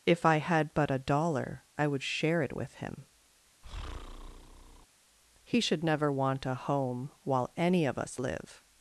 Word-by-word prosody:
If 170 0 +4
I 160 -1 +8
had 155 -1 +1
but 150 -2 +2
a 135 - 0
dollar, 145 +2 -1
I 150 - +2
would 140 -3 -2
share 165 +3 +1
it 130 - -4
with - - -8
him." - - -11 2.4
"He 240 - +2
should 195 -5 +1
never 150 -2 +2
want 135 0 0
a 130 -1 -2
home, 130 0 -3
while 130 -3 0
any 175 -1 +3
of 125 - -1
us - - -6
live!" - - -6
150 Hz, 155 wpm, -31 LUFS, 135-165 Hz, 2.4 s, I